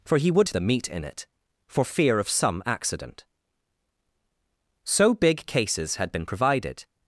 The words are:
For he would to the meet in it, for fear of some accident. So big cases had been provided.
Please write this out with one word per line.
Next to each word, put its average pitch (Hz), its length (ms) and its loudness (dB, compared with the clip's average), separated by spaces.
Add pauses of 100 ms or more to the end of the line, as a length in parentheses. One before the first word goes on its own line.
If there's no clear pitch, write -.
For - 140 0
he 160 140 2
would 190 180 4
to - 120 0
the 92 80 0
meet 117 280 0
in 80 160 -8
it, - 220 -12 (400)
for - 180 0
fear 127 360 2
of 101 80 -2
some 95 380 0
accident. - 580 -8 (1600)
So 220 300 4
big 165 320 2
cases 98 500 -2
had 92 160 -4
been 82 140 -4
provided. 123 600 -2 (220)